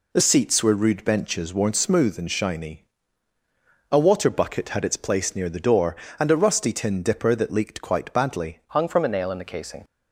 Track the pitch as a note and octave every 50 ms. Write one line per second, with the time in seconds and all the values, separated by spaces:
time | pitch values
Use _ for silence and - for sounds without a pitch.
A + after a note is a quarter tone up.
0 | _ _ _ - - - - D3 A2+ - - - - A2 G#2+ G2+ G#2+ A2 G#2 F#2+
1 | - - G#2+ G#2 - - - F#2 E2+ E2+ F#2 G2 G2+ G#2+ G#2+ - - - F#3 F3
2 | C#3 G#2+ E2+ - E2+ E2 - - G#2+ F#2+ E2+ D#2+ E2 D#2 D#2+ - _ _ _ _
3 | _ _ _ _ _ _ _ _ _ _ _ _ _ _ _ _ _ _ D3 D3
4 | D3+ F#3 G#3 G#3 - B2+ G2+ - F2 - - - - - - G2+ F#2 F#2 - -
5 | - - G2+ F#2+ F#2 - - G2 F#2 E2+ E2 F2 E2 B2 A#2+ G2+ E2+ E2+ - -
6 | - - - - D3+ D3+ D#3+ D#3 G3 G#3+ - - - A#2+ G#2 - - G#2+ G2 F#2
7 | F2 A2+ G#2 - - A#2 A#2+ A2 G#2 - F2+ G#2+ G#2+ - - - - - F#2+ E2+
8 | - - _ B2 C3+ C3+ - F2+ E2 D#2+ E2 _ _ _ - D3 E3 E3+ - F3+
9 | D#3+ B2+ G#2 F#2+ F#2 F#2 F#2+ F2+ F2 - - E2+ D#2 - - C#2 - _ _ _
10 | _ _